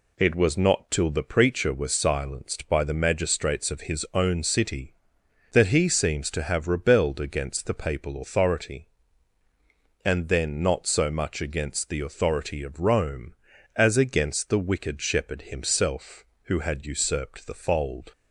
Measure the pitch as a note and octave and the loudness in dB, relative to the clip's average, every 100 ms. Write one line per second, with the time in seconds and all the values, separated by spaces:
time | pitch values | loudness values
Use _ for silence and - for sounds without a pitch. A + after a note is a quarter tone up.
0 | _ _ F#2+ E2+ E2+ E2+ F#2+ F#2+ _ - | _ _ 0 4 2 4 4 4 _ 0
1 | D#2+ D2+ - - B2+ - D#2 C2+ C#2 - | 2 0 0 4 4 4 -4 -2 -4 0
2 | E2+ D2 C#2 C2 - - - D#2 D2 D2+ | 0 0 -4 -10 -12 -14 0 0 2 0
3 | E2 D#2+ E2 - D#2+ D2 - D#2+ - E2 | 0 0 -2 -2 -2 -2 -4 -8 -6 -6
4 | - F#2+ F#2 F2 D#2 - A2+ C#2+ C2 _ | -2 0 2 0 0 0 0 -4 -10 _
5 | _ _ _ _ _ A#2+ G2 D3 F3 - | _ _ _ _ _ 4 6 4 2 2
6 | F2+ D2+ C#2+ - D#2 F2 E2 F2 B2 A#2+ | 0 0 -4 -6 -2 -2 0 0 6 6
7 | D2+ C#2 C#2+ D2+ C#2 - - - - C#2+ | 4 -2 -4 -4 -4 -6 -6 -6 -4 -6
8 | C#2+ C#2 - G2+ F#2 E2 - C#2 - _ | -8 -10 -4 2 2 2 -6 -14 -16 _
9 | _ _ _ _ _ _ _ _ _ _ | _ _ _ _ _ _ _ _ _ _
10 | G2 F2+ E2 F2 D#2 D2 F2+ E2+ - - | 0 0 2 0 0 0 2 2 0 0
11 | D2+ D#2 D2 - D2 D#2 D2 - - D#2 | 0 0 -4 -6 -6 -4 -4 -6 -6 -6
12 | C#2 - E2+ D2+ - D2 C#2 C#2 F#2 A#2 | -6 0 0 0 -4 -10 -10 -2 2 2
13 | D#2 C2+ A#1 - _ - _ - A2+ A2+ | 0 -6 -14 -20 _ -20 _ 2 4 4
14 | C3 D#2+ D2 - - G#2 F2+ F#2+ - C#2+ | 2 0 0 -4 0 0 0 -2 -2 -6
15 | - E2 - C#2+ - C2 - - F2 C2+ | -2 -2 -2 -12 -10 -8 -4 0 0 -2
16 | - - _ _ - F2+ E2 C#2+ C#2+ C#2+ | -12 -20 _ _ -4 -2 -2 -6 -6 -4
17 | - D2 C2+ - - - - E2 C#2 B1+ | -2 -2 -4 -12 -14 -8 0 0 0 -8
18 | - _ _ | -14 _ _